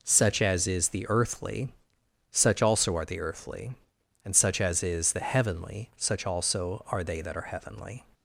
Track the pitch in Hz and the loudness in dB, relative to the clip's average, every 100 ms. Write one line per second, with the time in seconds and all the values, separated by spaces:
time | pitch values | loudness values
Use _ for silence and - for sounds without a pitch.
0 | - - 107 - 104 90 95 92 87 98 | 4 4 6 4 2 2 0 0 0 -2
1 | 101 110 117 - 95 104 127 - _ _ | 0 2 2 -2 -8 -6 -6 -10 _ _
2 | _ _ _ - 117 - 110 110 - 85 | _ _ _ 2 4 6 4 4 2 0
3 | 80 85 82 - - - 123 127 _ _ | -4 -6 -6 -8 -10 -10 -10 -12 _ _
4 | _ _ 101 - 101 - 92 87 90 85 | _ _ 2 4 4 2 0 2 0 0
5 | 82 - - 127 110 85 85 98 113 _ | 0 -2 0 2 2 -2 -6 -10 -12 _
6 | - 107 98 90 - 101 90 107 - 104 | -4 -2 -2 -2 0 0 -2 -6 -4 -4
7 | 90 82 82 80 - 90 - 104 95 120 | -2 -6 -6 -8 -8 -10 -10 -14 -12 -14
8 | - _ | -18 _